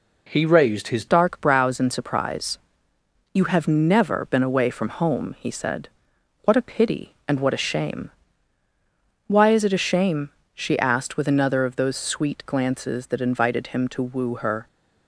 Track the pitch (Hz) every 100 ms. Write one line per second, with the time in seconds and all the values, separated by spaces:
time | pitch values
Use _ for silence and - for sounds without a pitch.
0 | _ _ - 156 160 170 131 104 - 117
1 | - 175 175 - 151 135 127 127 127 -
2 | - 117 - - - - _ _ _ _
3 | _ _ _ 190 180 180 151 156 160 208
4 | - 92 - 131 131 131 123 - 110 -
5 | 165 117 92 - - - - - - _
6 | _ _ _ _ - 233 - - 226 76
7 | - _ - 139 135 127 - 151 156 -
8 | - _ _ _ _ _ _ _ _ _
9 | _ _ - 202 214 220 208 190 - 180
10 | 190 151 143 _ _ - - 151 131 123
11 | - - 143 139 139 131 131 127 135 131
12 | - - 147 - - 139 127 131 - 123
13 | 123 123 123 123 120 120 - 127 127 -
14 | 123 131 123 117 113 110 - _ _ _